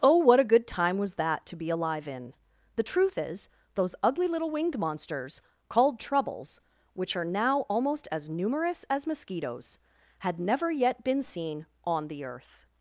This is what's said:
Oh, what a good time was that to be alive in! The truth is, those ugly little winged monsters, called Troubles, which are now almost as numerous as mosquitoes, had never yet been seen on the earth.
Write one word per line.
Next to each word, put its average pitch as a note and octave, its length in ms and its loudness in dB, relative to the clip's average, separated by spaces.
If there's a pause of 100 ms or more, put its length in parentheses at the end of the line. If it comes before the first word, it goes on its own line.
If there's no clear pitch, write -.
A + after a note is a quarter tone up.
Oh, D4+ 140 8
what B3+ 220 8
a C4+ 60 4
good A3+ 200 4
time F3+ 320 0
was G3+ 180 -2
that D#3+ 300 -2
to - 100 -12
be D#3+ 140 -8
alive D#3+ 380 -2
in! B2+ 260 -10 (420)
The A3+ 140 -2
truth F#4+ 300 2
is, D#3 320 -4 (260)
those F#3 260 0
ugly D4 260 2
little E4 220 -2
winged D4+ 280 -2
monsters, D3+ 640 -4 (260)
called B3+ 320 2
Troubles, C#3+ 640 -4 (320)
which F3+ 240 -4
are E3 80 -2
now A3+ 420 0
almost C4+ 440 -2
as D#3 180 -6
numerous C4 600 -2
as C#4 160 -2
mosquitoes, D#3+ 720 -6 (400)
had F3 200 -4
never C#4 320 0
yet C4 320 0
been C4 200 0
seen D#3+ 420 -2 (180)
on D#3 260 -2
the C#3+ 160 -8
earth. - 420 -14 (140)